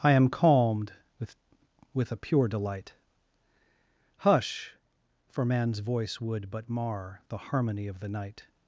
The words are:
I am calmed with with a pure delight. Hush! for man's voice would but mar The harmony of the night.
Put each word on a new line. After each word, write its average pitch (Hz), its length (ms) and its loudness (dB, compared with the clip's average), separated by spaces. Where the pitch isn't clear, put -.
I 147 100 6
am 131 160 6
calmed 117 640 4
with - 160 -10
with 127 200 -2
a 107 40 -6
pure 135 300 2
delight. 101 460 -6
Hush! - 580 0
for - 180 -4
man's 120 360 0
voice 113 400 -6
would 110 280 -6
but 107 200 -12
mar 107 580 -8
The - 220 -12
harmony 107 400 -2
of 92 100 -12
the 104 80 -10
night. 101 400 -10